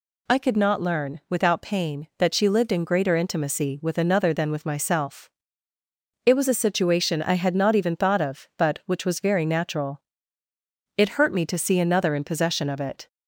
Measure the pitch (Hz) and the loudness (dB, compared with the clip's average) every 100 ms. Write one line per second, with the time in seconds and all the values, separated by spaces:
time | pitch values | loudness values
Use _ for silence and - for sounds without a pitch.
0 | _ _ - 269 269 214 202 208 180 165 | _ _ -2 0 2 2 2 0 -2 -2
1 | 143 143 _ 180 180 170 - 196 165 143 | -4 -8 _ 0 2 0 -2 -4 -2 -6
2 | 156 _ 175 - 202 208 233 175 165 180 | -12 _ 0 2 2 2 0 -2 0 0
3 | 190 165 175 165 143 - 143 139 160 160 | 2 0 0 -2 -4 -2 -4 -2 -4 0
4 | 170 190 180 156 151 151 160 147 - 170 | 2 2 2 0 -2 -2 -4 -6 -2 -2
5 | 139 - - _ _ _ _ _ _ _ | -2 -10 -20 _ _ _ _ _ _ _
6 | _ _ - 262 269 240 214 - 175 175 | _ _ 2 4 2 0 0 0 2 2
7 | - 160 - 185 185 185 202 214 175 165 | 0 -2 0 0 0 2 2 2 0 0
8 | 190 196 143 139 - - 160 143 - 180 | 0 0 -2 -6 -20 -2 0 0 -4 -4
9 | 185 175 196 196 156 160 170 160 139 143 | -2 -2 0 0 0 -2 -2 -4 -6 -8
10 | _ _ _ _ _ _ _ _ _ - | _ _ _ _ _ _ _ _ _ 0
11 | 202 - 294 190 165 175 - 185 170 180 | 0 2 2 2 -2 -4 0 2 4 2
12 | 175 147 143 156 170 - 143 143 139 - | 2 -2 -4 -2 -2 0 -4 -4 -8 -8
13 | - _ | -18 _